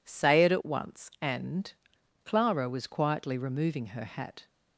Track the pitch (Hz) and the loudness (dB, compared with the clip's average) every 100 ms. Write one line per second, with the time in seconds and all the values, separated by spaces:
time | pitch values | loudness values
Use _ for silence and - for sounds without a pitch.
0 | - - 147 156 175 185 - 139 - - | -16 0 6 8 6 4 0 -4 -6 -14
1 | - _ 147 123 127 170 - - _ _ | -20 _ -4 -4 -4 -6 -6 -14 _ _
2 | _ _ - 214 233 165 127 127 - - | _ _ -2 2 2 0 -2 -4 -6 0
3 | 147 151 139 127 131 131 165 143 110 113 | 0 0 -2 -4 -2 0 -2 -2 -8 -8
4 | 110 - - - - _ _ | -8 -8 -10 -10 -20 _ _